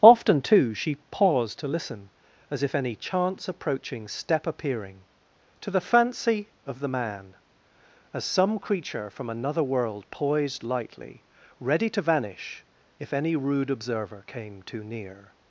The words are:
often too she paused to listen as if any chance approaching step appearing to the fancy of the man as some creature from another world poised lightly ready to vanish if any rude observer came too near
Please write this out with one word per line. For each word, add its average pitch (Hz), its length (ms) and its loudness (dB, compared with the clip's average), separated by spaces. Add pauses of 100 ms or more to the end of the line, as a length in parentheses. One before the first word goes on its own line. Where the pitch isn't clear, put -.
often 214 400 10
too 135 320 4
she 147 220 -4 (160)
paused 135 480 2
to 147 80 -6
listen 120 420 -6 (400)
as 139 140 -2
if 135 100 -2
any 123 220 -2
chance 185 520 -2
approaching 131 600 -6
step - 400 -2
appearing 104 540 -6 (600)
to - 80 -6
the 185 120 0
fancy 233 680 2 (160)
of 131 140 -8
the 139 80 -4
man 104 480 -6 (800)
as - 120 -6
some 202 320 2
creature 156 520 -4
from 120 200 -8
another 135 340 -2
world 120 460 -2
poised 147 540 -2
lightly 120 600 -8 (360)
ready 165 320 2
to 208 100 -2
vanish 139 640 -2 (340)
if - 140 -8
any 156 220 0
rude 139 340 0
observer 110 580 -4
came 104 380 -12
too 110 180 -10
near 101 480 -12 (180)